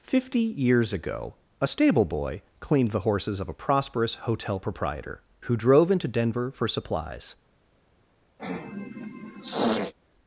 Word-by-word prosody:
Fifty 260 -1 0
years 125 - +3
ago, 95 -6 -6 0.3
a 140 - +3
stable 295 - +4
boy - - -5 0.2
cleaned 135 -7 +2
the 110 - -1
horses 100 -1 -1
of 95 - -6
a - - -8
prosperous 140 -5 0
hotel 110 -4 -3
proprietor, 95 - -6 0.2
who 120 - -1
drove 135 - +6
into 180 -7 +2
Denver 115 +2 -1
for 120 -4 -3
supplies. - - -5
120 Hz, 115 wpm, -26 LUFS, 110-145 Hz, 0.3 s, drove